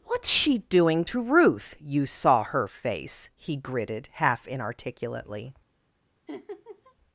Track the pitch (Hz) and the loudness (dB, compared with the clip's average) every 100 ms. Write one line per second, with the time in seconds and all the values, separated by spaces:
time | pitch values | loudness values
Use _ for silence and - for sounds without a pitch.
0 | - 494 - - 302 247 - 180 165 160 | -4 0 4 6 6 2 2 4 4 2
1 | 170 247 233 320 285 107 - - 147 143 | -2 -4 2 4 4 2 -10 -16 -4 -2
2 | 139 - 165 123 104 139 101 - 120 90 | 0 0 4 2 2 -4 -4 -6 -6 -6
3 | - - - _ - 143 131 127 104 110 | -6 -6 -6 _ -8 -8 -6 -6 -6 -8
4 | 131 - 151 120 - 131 110 - 131 - | -10 -2 0 0 -6 -8 -8 -8 -10 -8
5 | 120 120 - 104 123 - _ _ _ _ | -8 -8 -10 -12 -14 -20 _ _ _ _
6 | _ _ - 320 - 392 453 392 523 _ | _ _ -18 -18 -16 -18 -18 -20 _ _
7 | _ | _